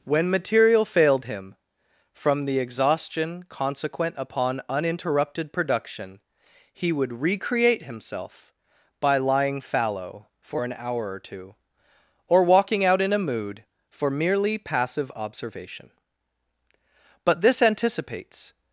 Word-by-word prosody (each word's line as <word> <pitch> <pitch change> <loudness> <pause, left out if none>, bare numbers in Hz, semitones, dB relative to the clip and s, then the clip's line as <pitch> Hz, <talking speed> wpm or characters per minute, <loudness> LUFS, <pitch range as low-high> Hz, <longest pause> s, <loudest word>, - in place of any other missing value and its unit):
When 155 +6 +1
material 220 +4 +5
failed 150 - +4
him, 95 -5 -10 0.6
from 145 -1 -1
the 135 -1 0
exhaustion 160 +7 -1
consequent 150 +5 -4
upon 130 0 -3
uninterrupted 150 0 -2
production, 95 +1 -4 0.5
he 175 -2 -2
would 130 -5 -3
recreate 235 +7 +2
himself 115 -5 -10 0.5
by 140 -1 +4
lying 135 +1 +1
fallow 105 -4 -4
for - - -6
an 125 0 -5
hour 120 -4 -5
or 95 - -9
two, 95 +1 -14 0.7
or 180 +2 +7
walking 195 +2 +5
out 185 +1 +5
in 195 +1 +1
a 205 - +3
mood 110 - -5 0.2
for 145 - -3
merely 195 +9 0
passive 130 -7 -2
observation. 110 +1 -10 1.3
But - - +3
this 255 0 +6
anticipates. 230 +1 0
145 Hz, 115 wpm, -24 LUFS, 125-180 Hz, 1.3 s, or